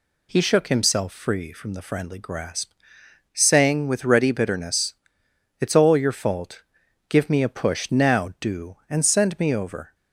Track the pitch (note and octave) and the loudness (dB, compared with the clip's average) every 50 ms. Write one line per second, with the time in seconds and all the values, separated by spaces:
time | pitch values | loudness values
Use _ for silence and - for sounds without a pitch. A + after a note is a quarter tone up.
0 | _ _ _ _ _ _ - F3+ E3+ - - F#3+ - - C3+ A#2 G#2 - - G#2 | _ _ _ _ _ _ 0 0 2 2 0 0 2 0 -2 0 2 0 0 0
1 | F#2+ F#2 - - - - G#2 F#2+ E2+ D#2+ D#2 - - A2 F#2+ F#2 - - G#2+ F#2+ | -2 -4 -10 -8 -4 -4 -4 -4 -6 -10 -14 -12 -10 -10 -10 -10 -10 -8 -8 -8
2 | F#2 F2 F#2 F#2+ G2+ - F2+ D#2+ E2 F2+ F2 - - _ _ _ _ _ - - | -8 -10 -12 -14 -12 -10 -10 -10 -10 -10 -10 -10 -10 _ _ _ _ _ -20 -20
3 | - - _ _ _ _ _ - - - D#3+ D3 C#3 C#3 D3 D3 D3 C#3 C3 B2 | -20 -20 _ _ _ _ _ 0 2 4 6 4 4 4 0 -2 -2 -2 -4 -2
4 | - B2 B2 A#2 B2+ C3 B2 A#2+ A2+ G#2+ G2 F2+ E2+ E2+ - - - - _ _ | 2 4 4 4 4 2 0 0 -2 -2 -2 -6 -6 -6 -4 -4 -4 -6 _ _
5 | _ _ _ _ _ _ _ _ _ _ _ _ - - - D#3 D#3 D#3+ D#3+ C#3+ | _ _ _ _ _ _ _ _ _ _ _ _ -6 2 4 6 6 6 4 4
6 | C3+ C#3 A#2+ - - G#2+ F#2 F2 F2 _ - - _ _ _ _ _ _ _ _ | 2 -2 -4 -2 -4 -4 -4 -4 -8 _ -16 -20 _ _ _ _ _ _ _ _
7 | _ _ - D3+ C#3+ - D3+ C#3 C3+ A#2+ _ - - G#2+ F2 - - - B2+ B2+ | _ _ 2 2 2 2 0 0 0 -2 _ -2 -2 0 0 -2 -4 -2 2 2
8 | C#3 C#3 B2+ G#2+ F2+ F2+ - _ - A2 F#2+ F2 E2+ F2+ F#2+ _ _ _ D3+ D#3 | 4 4 4 2 0 -4 -10 _ -6 -6 -6 -6 -10 -12 -16 _ _ _ -4 -2
9 | D3+ - - G3+ G#3 F#3+ E3 - E3+ D3+ C3 G#2+ F#2+ F2 - E2 D#2+ - _ _ | 0 2 2 2 0 0 0 -2 -2 -2 0 -2 -4 -6 -10 -12 -14 -16 _ _
10 | _ _ | _ _